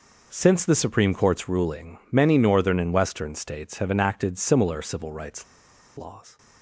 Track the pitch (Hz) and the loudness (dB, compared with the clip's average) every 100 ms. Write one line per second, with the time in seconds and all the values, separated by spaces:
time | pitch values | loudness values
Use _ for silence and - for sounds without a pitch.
0 | _ _ _ - 175 185 - 151 117 113 | _ _ _ 2 4 4 0 0 0 2
1 | 98 90 98 85 - 90 87 76 80 82 | 2 4 2 2 -2 -2 -2 -4 -14 -20
2 | _ 127 151 151 110 98 92 90 87 92 | _ 2 4 4 4 4 2 0 2 0
3 | 92 - 76 76 - 76 78 - 95 98 | 0 -4 -10 -10 -10 -10 -12 -6 -2 2
4 | 98 95 95 90 - 143 92 80 - 78 | 2 0 -4 -4 0 2 2 -2 -8 -8
5 | 78 78 76 - - - _ _ _ - | -8 -10 -12 -14 -20 -20 _ _ _ -16
6 | 85 101 - _ _ _ | -16 -18 -20 _ _ _